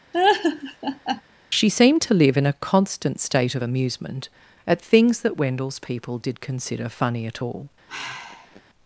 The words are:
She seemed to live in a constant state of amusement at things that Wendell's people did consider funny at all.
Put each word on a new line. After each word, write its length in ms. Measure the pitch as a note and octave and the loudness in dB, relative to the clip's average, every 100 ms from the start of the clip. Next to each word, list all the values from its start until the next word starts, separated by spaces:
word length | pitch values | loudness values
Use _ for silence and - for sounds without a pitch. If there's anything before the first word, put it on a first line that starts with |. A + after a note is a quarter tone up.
| _ E4+ F#4+ G#4 E4+ D4+ C4+ - C#4 C4+ - - _ _ _ | _ 2 4 4 0 -2 -12 -8 -8 -8 -6 -6 _ _ _
She 160 | - G#3+ | 2 2
seemed 320 | - B3 D#4+ | 6 6 6
to 140 | - | 2
live 200 | G3 C#3 | 4 6
in 120 | C3+ C#3+ | 4 0
a 60 | |
constant 680 | C#3+ - - G3 - C3+ - | -2 2 2 2 -2 -6 -6
state 340 | - C3+ B2 | -2 0 0
of 100 | C3 | -2
amusement 680 | A#2+ C3 B2+ - - C3+ - _ _ _ | -2 -2 -2 -4 -10 -10 -12 _ _ _
at 160 | - E3+ | -2 -2
things 380 | - A3+ A#3+ A3+ | 4 6 6 2
that 140 | - - | -2 -2
Wendell's 440 | C3+ B2+ C3+ - | -2 -2 -6 -8
people 360 | - B2 - B2 | -8 -8 -6 -6
did 220 | C3 A#2+ | -6 -8
consider 500 | - B2+ - A#2 A#2 | -8 -8 -6 -6 -8
funny 380 | - B2 A#2+ A2+ | -2 -2 -2 -6
at 160 | - | -6
all. 300 | A#2+ - C#3+ _ _ - - - - - - - _ _ | -8 -8 -14 _ _ -14 -12 -12 -16 -20 -20 -20 _ _